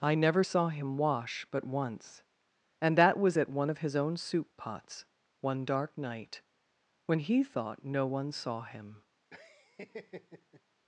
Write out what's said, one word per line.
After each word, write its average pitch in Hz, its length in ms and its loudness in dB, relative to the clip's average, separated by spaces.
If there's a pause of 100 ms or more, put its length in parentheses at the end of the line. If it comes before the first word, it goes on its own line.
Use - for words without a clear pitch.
I 151 120 4
never 160 280 4
saw 170 280 2
him 143 260 -4
wash 139 540 -2
but - 160 -4
once, 131 580 -6 (560)
and 160 160 4
that 170 220 8
was 185 180 4
at 151 140 2
one 143 220 0
of 147 80 -4
his 147 180 -2
own 156 220 0
soup - 400 -4
pots - 480 -12 (340)
one 135 240 -2
dark 135 320 -2
night 117 460 -10 (640)
when 160 120 4
he 220 240 2
thought 113 420 -4
no 139 200 0
one 135 260 -2
saw 117 320 -6
him. 107 420 -16 (1800)